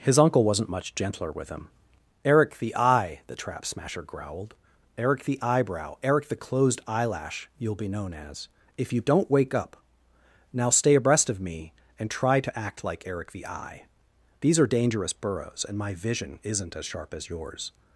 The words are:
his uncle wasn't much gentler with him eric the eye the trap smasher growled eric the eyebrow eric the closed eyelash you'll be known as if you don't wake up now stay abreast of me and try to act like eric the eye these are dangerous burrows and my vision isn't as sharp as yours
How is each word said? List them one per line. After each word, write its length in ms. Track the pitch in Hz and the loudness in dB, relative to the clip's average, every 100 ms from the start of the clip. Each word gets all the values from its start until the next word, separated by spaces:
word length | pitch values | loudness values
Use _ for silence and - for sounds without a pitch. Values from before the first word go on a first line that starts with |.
his 160 | - 131 | 6 8
uncle 260 | 156 135 | 8 6
wasn't 260 | 107 104 110 | 4 2 -2
much 260 | 92 - | -6 -8
gentler 360 | - 101 - 85 | -6 -6 -4 -8
with 180 | 78 78 | -8 -10
him 200 | 76 80 _ _ _ _ _ | -12 -14 _ _ _ _ _
eric 320 | 139 151 147 - | 4 6 6 0
the 180 | 117 | -6
eye 460 | - 123 127 90 78 - | 2 4 4 2 -8 -12
the 80 | |
trap 320 | - - - - | -10 -10 -10 -10
smasher 340 | - 78 90 | -10 -12 -12
growled 540 | 78 82 76 82 107 - _ _ _ - | -12 -12 -10 -10 -12 -18 _ _ _ -2
eric 280 | 123 139 | 0 0
the 140 | - 135 | -2 -2
eyebrow 560 | 117 127 101 85 76 78 | 2 2 2 -4 -8 -6
eric 260 | 131 147 - | 0 0 0
the 80 | |
closed 460 | 110 - 131 135 120 - | -8 -4 2 4 2 -4
eyelash 640 | 110 117 87 76 - - _ | -2 -2 -4 -8 -12 -14 _
you'll 160 | 113 | -6
be 120 | 98 104 | -4 -4
known 240 | 104 98 | -4 -6
as 360 | 78 76 - - _ _ - | -10 -14 -14 -16 _ _ -8
if 140 | 127 | -2
you 80 | 120 | 0
don't 300 | 123 165 - | 4 2 4
wake 240 | 139 135 | 2 2
up 240 | 120 - - _ _ _ _ _ _ _ | -2 -4 -14 _ _ _ _ _ _ _
now 200 | 127 120 | -2 2
stay 240 | - 147 | 4 6
abreast 340 | 143 123 156 - | 6 6 4 2
of 100 | 95 | -2
me 340 | 92 82 80 _ _ _ | -6 -10 -14 _ _ _
and 100 | 110 | -8
try 320 | - 131 135 | -2 2 2
to 180 | 131 - | 0 -6
act 240 | 104 - | -8 -6
like 240 | 92 85 | -8 -8
eric 280 | - 90 80 | -8 -10 -10
the 120 | 90 | -14
eye 420 | - 78 - - - _ _ _ _ _ | -10 -10 -12 -16 -20 _ _ _ _ _
these 180 | 139 165 | 2 4
are 100 | |
dangerous 480 | 127 120 120 110 87 | 4 4 2 0 -4
burrows 520 | - 104 92 73 - - | -4 -4 -4 -8 -10 -8
and 120 | 101 | -6
my 160 | 101 | -6
vision 460 | 87 110 117 80 - | -6 -4 -4 -6 -10
isn't 340 | 107 110 85 80 | -6 -6 -6 -10
as 80 | |
sharp 300 | - 87 78 | -10 -10 -10
as 160 | 80 - | -12 -10
yours 400 | 85 76 - - _ _ | -10 -10 -12 -14 _ _